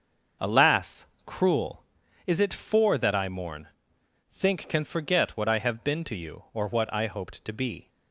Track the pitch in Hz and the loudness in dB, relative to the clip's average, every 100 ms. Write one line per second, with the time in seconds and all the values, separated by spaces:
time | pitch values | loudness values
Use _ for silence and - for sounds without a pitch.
0 | _ _ _ _ 98 117 156 110 - - | _ _ _ _ 2 6 6 4 -2 -14
1 | - _ - - 190 143 92 - _ _ | -16 _ -18 0 2 2 -2 -8 _ _
2 | _ _ - 170 202 - - 220 220 143 | _ _ -2 0 0 -2 0 2 4 2
3 | 110 98 95 92 87 76 78 _ _ _ | 2 0 -2 -4 -6 -8 -14 _ _ _
4 | _ _ _ - 190 196 - 156 151 165 | _ _ _ -2 0 0 -2 -2 -2 -6
5 | 147 180 120 - 107 110 120 117 143 156 | 0 2 2 0 0 2 0 -2 -4 -4
6 | 160 95 82 85 - 113 104 113 110 104 | -4 -6 -8 -12 -10 -4 -2 0 0 -2
7 | 110 101 92 - - 110 131 87 _ _ | -2 -4 -8 -10 -10 -4 -6 -6 _ _
8 | _ | _